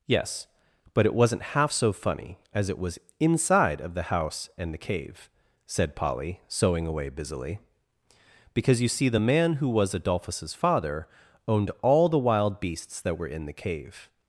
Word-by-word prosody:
"Yes; - - 0 0.5
but - - +5
it - - +3
wasn't 120 0 +4
half 145 0 +1
so 120 -8 +3
funny, - - -5
as 100 -1 -1
it 95 - -4
was 90 -1 -5 0.2
inside 165 +5 +4
of 85 0 -10
the 90 - -3
house 80 -2 -3
and 85 -2 -6
the 80 - -10
cave," - - -7 0.4
said - - -1
Polly, 90 +3 -4
sewing 85 -2 +1
away 75 -3 -4
busily; 65 -1 -8 1.0
"because 125 -3 +4
you 120 - +3
see 135 +2 +2
the 110 -3 +2
man 160 +9 +4
who 145 -2 -1
was 105 -5 +2
Adolphus's 90 -1 -3
father 75 +2 0 0.4
owned 105 -3 +2
all 150 +7 +6
the 160 -2 +3
wild 105 -5 +2
beasts 85 -5 -6
that - - -2
were - - -6
in 80 0 -8
the 75 - -10
cave. - - -9
105 Hz, 170 wpm, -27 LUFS, 85-135 Hz, 1.0 s, all